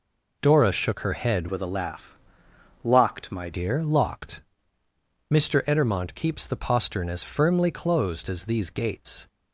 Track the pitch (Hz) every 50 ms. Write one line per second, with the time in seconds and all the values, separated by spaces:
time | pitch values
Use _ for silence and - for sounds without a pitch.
0 | _ _ _ _ _ _ _ _ - 143 156 151 120 101 92 - - - 104 -
1 | - 101 87 - - 120 110 90 85 85 95 90 92 87 95 98 90 82 - -
2 | - - - _ _ _ _ _ _ - _ _ _ _ _ _ - 117 123 127
3 | 120 104 - - - - 104 90 90 90 82 87 87 92 117 156 165 151 151 147
4 | 107 80 - _ - - - - _ _ _ _ _ _ _ _ _ _ _ _
5 | _ _ _ _ _ _ 147 156 147 - - 139 - - 147 156 143 113 101 92
6 | 90 92 - - - 160 156 - - - - - - - 123 120 - - - 101
7 | 87 87 87 87 - - - - 151 170 180 175 175 175 - - - 165 175 156
8 | 107 92 82 82 - - 92 87 - 107 117 113 95 80 _ - 117 110 - -
9 | _ - - - - _ _ _ _ _